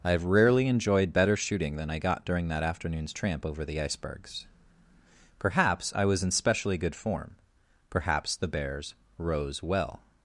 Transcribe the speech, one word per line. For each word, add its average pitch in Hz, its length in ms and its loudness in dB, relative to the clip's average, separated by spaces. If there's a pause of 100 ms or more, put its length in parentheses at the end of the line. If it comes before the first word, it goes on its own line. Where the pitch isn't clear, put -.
I 90 80 2
have 85 120 2
rarely 117 440 6
enjoyed 101 460 2
better 98 220 6
shooting 82 400 -4
than 78 160 -6
I 78 80 -4
got 90 260 -2
during 87 220 0
that 78 160 -2
afternoon's 80 500 -4
tramp 85 320 -4
over 78 180 -6
the 76 160 -4
icebergs. - 680 -8 (920)
Perhaps 156 560 0
I 101 120 2
was 95 180 2
in 90 80 0
specially 101 460 0
good 85 180 -2
form; 76 400 -6 (540)
perhaps 80 460 -2
the - 120 -4
bears 73 460 -4 (220)
"rose" 73 460 -2
well. 85 400 -2 (220)